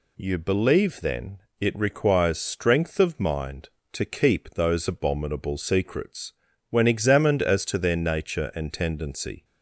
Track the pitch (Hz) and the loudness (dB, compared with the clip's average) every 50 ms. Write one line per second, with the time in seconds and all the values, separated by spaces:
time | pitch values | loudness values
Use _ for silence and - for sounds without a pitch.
0 | _ _ _ - 92 95 92 85 82 95 98 101 113 127 151 185 208 185 - - | _ _ _ -8 -4 -2 -2 -2 0 0 0 2 4 4 4 4 4 0 -4 -4
1 | - 76 62 60 62 95 101 - _ _ _ _ 101 101 - 101 107 101 - - | -4 -4 -4 -4 -8 -10 -14 -16 _ _ _ _ -4 -4 -2 -2 -4 -4 -4 0
2 | - 104 95 90 87 85 80 - - - - _ - 117 120 147 165 - - - | 2 4 4 4 4 2 0 -2 -6 -10 -10 _ 2 4 4 4 2 -2 2 2
3 | 190 175 156 - 98 80 73 71 67 67 67 69 - - _ _ _ _ - - | 2 2 2 -2 -2 -2 -2 -2 -4 -8 -10 -14 -16 -20 _ _ _ _ -6 -6
4 | 104 _ - - - 139 - - _ - _ - 85 82 85 85 - - 87 - | -6 _ -2 2 2 2 2 2 _ -8 _ 0 0 2 2 0 -2 -4 -6 -2
5 | - 73 71 73 73 73 73 69 - 73 73 71 - - 95 95 90 - - - | -2 -2 -2 -2 -4 -4 -6 -6 -4 -6 -6 -6 -2 0 0 0 0 -2 -8 -10
6 | - - _ - - - _ _ _ _ _ _ _ _ - 117 113 117 117 110 | -10 -10 _ -16 -16 -16 _ _ _ _ _ _ _ _ 2 4 4 4 4 4
7 | 110 127 135 147 156 151 143 139 - - 98 101 - - - 92 90 87 85 85 | 4 4 6 6 6 4 2 2 2 2 0 0 0 -4 -4 0 0 0 0 2
8 | 82 82 80 80 - - - 85 76 62 - 80 80 76 - - 87 82 80 73 | 0 0 -2 -2 -4 -6 -6 -6 -6 -6 -6 -6 -6 -6 -4 -4 -4 -4 -2 -4
9 | 80 73 71 - - - 50 - _ _ _ _ | -6 -8 -8 -8 -10 -10 -10 -12 _ _ _ _